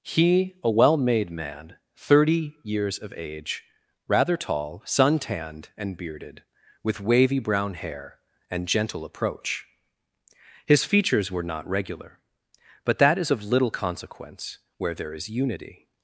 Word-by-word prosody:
He 180 +3 +3
a - - +3
well 120 +8 +6
made 120 - +1
man, 80 0 -10 0.2
thirty 150 +1 +4
years 105 -2 -2
of 105 - -12
age, 75 -1 -7 0.4
rather 175 -1 +3
tall, 75 - -5
sun 140 +3 +4
tanned, 80 - -7
and 100 -4 -6
bearded, 80 -4 -11 0.4
with 110 -1 -3
wavy 130 +5 +4
brown 100 -4 -1
hair, 85 - -10 0.3
and 90 0 -4
gentle 110 +3 0
approach. - - -4 1.0
His 150 -1 +6
features 190 - +3
were 90 -2 -4
not 80 -2 -6
regular, 95 +1 -5 0.7
but - - +2
that 145 +5 +7
is 170 -4 -1
of 120 -8 +1
little 125 +3 +2
consequence 90 -4 -7 0.2
where 85 - -3
there 75 -1 -8
is 80 +1 -7
unity. 120 -4 -5
105 Hz, 140 wpm, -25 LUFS, 85-140 Hz, 1.0 s, that